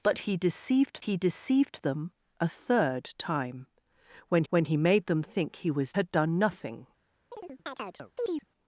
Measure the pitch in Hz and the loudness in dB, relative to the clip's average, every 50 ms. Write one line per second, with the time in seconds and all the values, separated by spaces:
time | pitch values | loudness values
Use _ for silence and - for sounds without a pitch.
0 | _ 202 - - - 208 196 170 180 175 - - - - 262 262 269 - - - | _ 0 0 0 -2 -2 -2 0 0 -2 -2 -2 -4 0 2 2 2 2 -2 -8
1 | - - 202 175 190 180 - - - - 262 269 277 - - - - 147 135 151 | -4 -4 -2 0 0 -2 -2 -2 -2 2 2 2 2 2 -2 -4 -4 -2 -2 -2
2 | 151 175 _ _ _ _ _ _ 170 165 - - - - 247 233 165 135 127 127 | -6 -8 _ _ _ _ _ _ -4 -4 -4 -8 -2 2 2 4 4 2 0 -4
3 | - - - - - - 165 143 131 127 127 127 131 _ _ _ _ _ _ _ | -6 -8 -12 -10 -6 -2 -2 -2 -2 -4 -8 -12 -16 _ _ _ _ _ _ _
4 | _ _ - - - _ 180 170 156 - - 170 160 143 160 147 156 175 196 208 | _ _ -20 -20 -4 _ 2 2 2 4 4 2 4 4 2 4 4 4 4 4
5 | - - 170 156 151 - - 202 160 - - - - 170 139 143 135 131 - 202 | 4 2 0 0 0 -2 -2 -2 -2 -2 -6 -4 -2 -2 0 0 -2 0 0 -2
6 | 190 - - 165 151 160 165 175 208 208 - - - 127 113 120 123 _ _ _ | -2 0 0 0 2 2 2 2 2 0 0 -4 -10 -10 -10 -12 -16 _ _ _
7 | _ _ _ _ _ _ 480 440 381 - 262 - _ 302 262 - 220 190 175 - | _ _ _ _ _ _ -16 -16 -16 -16 -18 -12 _ -12 -10 -10 -12 -12 -12 -16
8 | 127 98 _ - 480 427 339 294 - _ _ _ _ | -18 -14 _ -8 -4 -4 -4 -4 -6 _ _ _ _